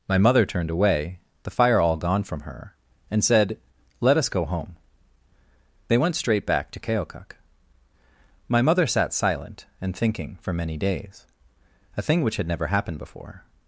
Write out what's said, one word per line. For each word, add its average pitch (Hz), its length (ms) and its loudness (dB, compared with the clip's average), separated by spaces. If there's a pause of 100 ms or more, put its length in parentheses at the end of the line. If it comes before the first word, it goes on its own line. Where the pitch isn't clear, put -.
My 95 100 2
mother 113 280 6
turned 87 240 -4
away, 87 500 0 (240)
the - 80 -10
fire 120 280 4
all 82 180 2
gone 90 260 0
from 76 180 -8
her, - 340 -16 (340)
and 107 140 0
said, 107 340 2 (420)
"Let 131 180 4
us 147 120 -2
go 87 160 -2
home." 85 320 -6 (1080)
They 117 100 2
went 160 180 0
straight 107 300 0
back 73 280 0
to - 80 -12
Keokuk. - 560 -4 (1120)
My 120 140 2
mother 160 260 2
sat - 260 0
silent 85 540 -4 (140)
and 95 140 -2
thinking 98 460 -2
for 92 120 -4
many 82 240 -4
days 95 500 -4 (680)
a - 40 -6
thing 165 220 0
which 117 140 0
had 85 100 -2
never 82 200 -2
happened 95 300 -2
before. - 460 -14 (240)